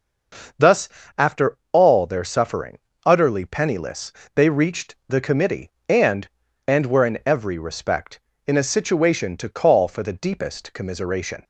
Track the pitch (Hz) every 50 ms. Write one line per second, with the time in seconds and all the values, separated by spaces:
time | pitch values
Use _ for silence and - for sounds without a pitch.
0 | _ _ _ _ _ _ - - - - _ - 139 170 196 - - - _ -
1 | - - _ - 143 147 - - 143 - - _ _ _ - 165 185 165 127 101
2 | 87 82 92 90 85 - - 127 117 - - 90 65 - 50 - _ _ _ _
3 | _ 160 175 170 170 135 107 98 90 - - - 151 156 113 90 78 62 - -
4 | - - _ - - _ _ 143 147 160 147 139 151 180 175 - - - - _
5 | _ - 135 135 131 - 143 135 175 196 110 67 65 - _ _ _ - 185 240
6 | 208 120 101 101 98 _ _ _ _ _ _ _ _ - 139 147 147 120 127 135
7 | 127 117 110 - _ 131 156 127 107 101 90 82 80 82 - - - - 90 73
8 | - - - _ _ _ _ _ _ - 143 143 135 - - 220 185 - 196 156
9 | 160 170 165 - 117 95 87 - - 104 _ - - 170 135 104 90 87 - -
10 | 104 101 95 - - 185 196 - - 69 - - - - _ - 101 92 92 92
11 | 95 90 95 95 87 - - - _